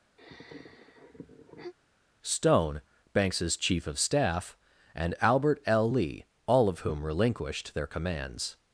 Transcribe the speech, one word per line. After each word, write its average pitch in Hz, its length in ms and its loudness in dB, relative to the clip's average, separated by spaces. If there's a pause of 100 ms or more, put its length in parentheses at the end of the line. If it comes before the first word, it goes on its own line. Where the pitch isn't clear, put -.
(2250)
Stone 82 600 2 (300)
(Banks's 92 440 0
chief - 300 -2
of 80 120 -8
staff), 95 580 -2 (380)
and 87 260 -4
Albert 135 460 4
L. 110 240 4
Lee, 87 400 -2 (220)
all 117 220 4
of 85 120 -4
whom 76 240 -4
relinquished 78 720 -2
their 73 120 -4
commands. 78 720 -6 (160)